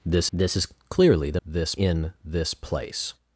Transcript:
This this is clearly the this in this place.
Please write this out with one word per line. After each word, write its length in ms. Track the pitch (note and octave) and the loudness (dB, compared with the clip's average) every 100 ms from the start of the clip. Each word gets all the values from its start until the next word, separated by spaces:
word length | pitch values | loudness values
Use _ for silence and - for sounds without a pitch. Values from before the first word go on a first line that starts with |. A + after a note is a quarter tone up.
This 260 | E2+ E2+ - | 2 0 0
this 240 | F2+ F#2 - | 0 0 0
is 100 | - - _ | -4 -10 _
clearly 420 | - F3+ F2+ C#2+ | 4 6 6 2
the 100 | E2+ | -4
this 300 | - E2+ E2 | -4 -4 -4
in 400 | - F#2+ E2 D#2+ - | 0 0 2 -2 -8
this 300 | D#2+ E2 D#2+ | -8 -4 -4
place. 600 | - - D2 A#1 - - - _ | -8 -6 -6 -6 -10 -12 -14 _